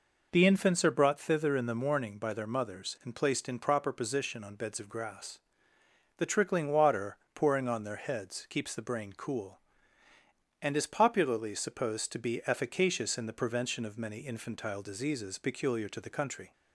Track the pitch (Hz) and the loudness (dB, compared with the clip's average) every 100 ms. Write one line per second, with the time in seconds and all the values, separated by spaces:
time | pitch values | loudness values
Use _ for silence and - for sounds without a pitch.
0 | _ _ _ 175 185 196 190 175 165 131 | _ _ _ 6 8 8 4 4 4 6
1 | 143 147 - 156 156 135 120 117 139 147 | 4 4 0 2 4 2 0 0 0 0
2 | 110 101 110 107 110 127 110 92 95 - | -2 -4 -4 -2 -2 -2 -2 -6 -10 -10
3 | 127 - 143 135 - 123 - 143 143 131 | -12 -2 0 0 -4 -2 2 2 0 -4
4 | 113 139 127 120 101 104 110 - 101 113 | -2 -2 -4 -8 -12 -8 -8 -8 -10 -8
5 | 110 101 - - _ _ _ _ _ _ | -8 -10 -16 -16 _ _ _ _ _ _
6 | _ _ 165 - 190 180 143 151 151 107 | _ _ 0 2 2 2 2 6 6 6
7 | 101 - _ - 151 135 127 117 104 107 | -4 -10 _ 2 4 4 0 -2 -4 -6
8 | - 120 95 - - 147 - - 113 117 | -4 -6 -6 -12 -6 -6 -4 -8 -4 -4
9 | 101 98 - 131 95 98 _ _ _ _ | -6 -10 -4 -4 -6 -16 _ _ _ _
10 | _ - _ _ _ _ 147 147 - - | _ -20 _ _ _ _ -2 -2 -2 4
11 | 233 220 139 113 110 101 - - 120 110 | 6 6 2 0 -2 -4 -6 -2 -2 -2
12 | - 123 117 117 - 123 127 - 185 - | -4 -4 -2 -2 0 0 0 2 2 2
13 | 110 - 110 - 123 120 123 - 110 107 | -2 -4 -6 -2 -2 0 -2 -4 -6 -6
14 | 110 107 143 113 - 110 110 101 101 98 | -8 -8 -8 -8 -8 -6 -6 -6 -8 -4
15 | 139 139 98 95 139 - 143 117 104 - | -2 -2 -6 -4 -4 0 0 0 -2 -8
16 | 110 - 135 - 92 _ _ | -6 -4 -4 -6 -14 _ _